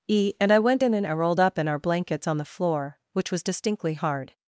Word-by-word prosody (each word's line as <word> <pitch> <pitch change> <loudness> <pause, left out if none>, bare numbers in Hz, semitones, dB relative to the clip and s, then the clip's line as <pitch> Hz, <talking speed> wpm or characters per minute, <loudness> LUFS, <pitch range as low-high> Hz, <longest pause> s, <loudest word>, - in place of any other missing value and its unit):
E. 205 -1 +2
and 200 0 +4
I 215 - +8
went 255 +4 +3
in 245 -4 +4
and 200 -1 0
I - - -3
rolled 170 +3 +1
up 185 -1 +4
in 155 -1 0
our 150 -1 -1
blankets 170 0 -2
on 160 -2 0
the 150 - -4
floor, 150 -4 -3
which 190 -1 -2
was 180 -3 -3
distinctly 190 -3 -2
hard. 145 -4 -4
175 Hz, 250 wpm, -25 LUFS, 155-200 Hz, -, I